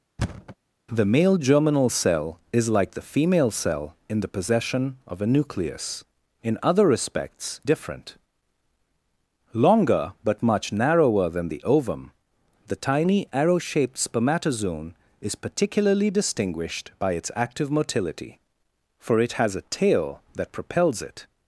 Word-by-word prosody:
The 110 -2 +2
male 170 - +5
germinal 145 -2 +4
cell 80 -1 0
is 120 -1 +2
like 100 -5 +1
the - - -11
female 160 - +3
cell 75 -5 -3
in 110 -1 -2
the 95 - -5
possession 115 +6 -1
of - - -10
a - - -1
nucleus; 140 +6 -2 0.4
in 115 -1 -2
other 185 +7 +5
respects 110 - -2
different. - - -3 1.4
Longer - - +4
but 105 - -1
much 110 -3 +1
narrower 110 - +3
than 85 0 -5
the - - -9
ovum, 115 - 0 0.6
the - - -5
tiny 165 +9 +1
arrow 165 +7 +3
shaped 145 -5 -1
spermatozoon 115 - -1 0.3
is - - -4
particularly 205 0 +1
distinguished 95 - -2
by 95 -2 -1
its 85 -1 -4
active 120 +5 -3
motility, 150 +1 -3 0.6
for 110 - +1
it 120 +1 +1
has 110 -5 0
a 90 - -6
tail 70 - 0
that - - -7
propels 170 - 0
it. - - -13
120 Hz, 130 wpm, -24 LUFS, 100-155 Hz, 1.4 s, male